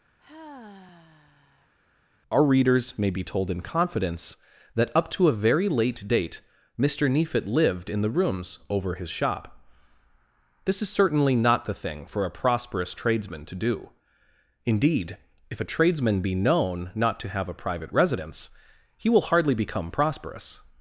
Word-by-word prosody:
Our 150 - +6
readers 130 -2 +4
may 100 -2 +1
be 95 0 -4
told 95 0 -3
in 90 -1 -4
confidence 105 - -2 0.4
that 115 +1 +2
up 165 0 +3
to 180 -4 +4
a - - +4
very 115 - +3
late 115 - -1
date 100 -7 0 0.4
Mister 145 +2 +3
Neefit 155 +5 +1
lived 90 - +1
in 105 0 -2
the 105 - +1
rooms 110 - -1
over 95 -3 -2
his 90 -3 -8
shop. - - -3 1.1
This 190 +2 +2
is 205 - +4
certainly 150 -10 +3
not 120 0 +3
the - - -3
thing 75 -2 -8
for 100 -2 -3
a 90 - -4
prosperous 120 -7 -1
tradesman 105 -10 -2
to 90 - -11
do. 115 +3 -3 0.7
Indeed, 115 - +1 0.3
if - - -10
a - - -5
tradesman 140 - +2
be 95 -1 -2
known 90 -1 +1
not 115 -2 +1
to - - -7
have 95 -2 -4
a - - -6
private - - -6
residence, - - +1 0.5
he 225 - 0
will 230 - +4
hardly 165 -5 +4
become 100 -6 -4
prosperous. 150 +1 -2
115 Hz, 150 wpm, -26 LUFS, 95-145 Hz, 1.1 s, Our